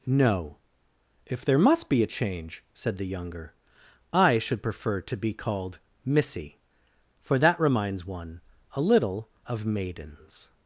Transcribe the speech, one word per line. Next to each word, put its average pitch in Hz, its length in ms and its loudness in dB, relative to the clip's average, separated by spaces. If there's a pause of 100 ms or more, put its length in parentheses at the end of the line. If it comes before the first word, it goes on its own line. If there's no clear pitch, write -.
"No; 123 520 2 (680)
if 127 200 -8
there 139 140 6
must 285 300 4
be 127 140 4
a - 40 0
change," 90 560 -6 (100)
said 104 240 -4
the 98 80 -4
younger, 87 480 -8 (580)
"I 170 280 4
should 110 240 -4
prefer 104 380 -4
to - 160 -8
be 107 160 -2
called 95 460 -6 (260)
'Missy,' 131 540 -2 (640)
for 139 160 0
that 165 200 4
reminds 104 460 0
one 85 360 -10 (340)
a 135 60 -2
little 135 480 2 (180)
of 107 180 -6
maidens." 90 840 -6 (140)